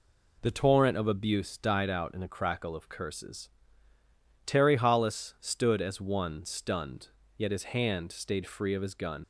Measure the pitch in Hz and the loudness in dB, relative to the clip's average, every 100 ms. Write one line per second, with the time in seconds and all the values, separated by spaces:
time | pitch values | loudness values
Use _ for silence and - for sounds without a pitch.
0 | _ _ _ _ 120 - 139 139 135 87 | _ _ _ _ -4 2 6 8 6 4
1 | 110 98 107 104 95 - 110 98 98 90 | 2 2 2 0 0 -4 0 2 2 -2
2 | 82 92 90 - 92 85 85 80 - - | -4 -6 -10 -2 -2 -2 -6 -8 -12 -10
3 | 82 - - - - _ _ _ _ _ | -10 -10 -14 -16 -18 _ _ _ _ _
4 | _ _ _ _ - 139 143 135 120 120 | _ _ _ _ 0 4 6 6 6 4
5 | 110 - - _ - - 120 107 92 95 | 2 -2 -12 _ -10 0 2 2 -2 -6
6 | 98 98 87 78 85 - - 90 73 64 | -4 -2 -4 -6 -10 -10 -4 -4 -4 -12
7 | - _ _ - 104 98 - 123 117 95 | -18 _ _ -6 -4 -4 -4 -2 -2 -2
8 | 85 - - 98 87 - 101 98 98 - | -6 -12 -4 -4 -4 -4 -2 -2 -4 -6
9 | 90 76 | -6 -6